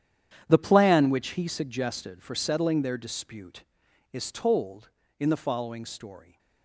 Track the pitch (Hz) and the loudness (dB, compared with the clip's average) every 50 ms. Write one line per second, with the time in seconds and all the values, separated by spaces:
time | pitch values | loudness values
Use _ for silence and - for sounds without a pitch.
0 | _ _ _ _ _ _ - - - - 151 156 - - 196 202 202 196 175 156 | _ _ _ _ _ _ -20 -20 4 4 4 4 6 6 6 8 8 8 6 6
1 | 143 135 135 131 - - - 180 175 170 - - 156 131 113 127 127 120 117 - | 6 4 2 -2 -4 -6 -8 -6 -6 -6 -6 -8 -8 -6 -4 -4 -4 -4 -6 -8
2 | - 98 92 90 - - - - - - 151 156 165 165 160 151 135 127 123 120 | -14 -14 -16 -16 -14 -10 -8 -6 -2 -2 -2 0 0 2 2 0 0 -2 -6 -6
3 | 113 113 - - - _ 113 107 95 87 - - _ _ _ _ _ _ _ _ | -8 -10 -10 -10 -12 _ -14 -16 -16 -16 -18 -20 _ _ _ _ _ _ _ _
4 | _ _ - 127 - - - - - 233 233 170 107 95 98 104 - _ _ _ | _ _ -10 -10 -10 -10 -12 -2 0 2 2 2 0 -4 -12 -18 -20 _ _ _
5 | _ _ _ _ 147 151 156 - - 151 123 120 120 117 117 117 113 - - - | _ _ _ _ 0 0 0 0 -2 -4 -4 -4 -6 -8 -10 -12 -12 -14 -14 -14
6 | - 101 95 85 78 _ _ _ _ _ _ _ | -16 -16 -16 -18 -20 _ _ _ _ _ _ _